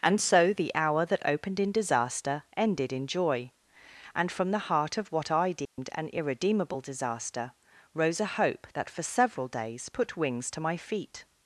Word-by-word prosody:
"And 205 - +6
so 190 -4 +7
the 185 -6 -1
hour 155 +1 +3
that 190 +2 +1
opened 190 +7 0
in 200 0 +2
disaster 145 - +1
ended 190 -12 +1
in 130 0 -3
joy; 135 -5 0 0.6
and 175 +1 +1
from 185 -1 -1
the 210 0 0
heart 155 +2 +1
of 215 -2 -4
what 160 -1 -1
I 165 +3 +3
deemed 140 -5 -8
an 160 0 -4
irredeemable 165 - 0
disaster 125 -2 -5 0.4
rose 160 +1 +2
a 215 - -1
hope - - +1
that - - -3
for - - -7
several 225 - +2
days 115 +1 -6
put 245 -6 -3
wings 125 -6 -1
to 155 - -7
my 165 +2 0
feet. 220 - -7
160 Hz, 180 wpm, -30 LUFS, 135-195 Hz, 0.6 s, so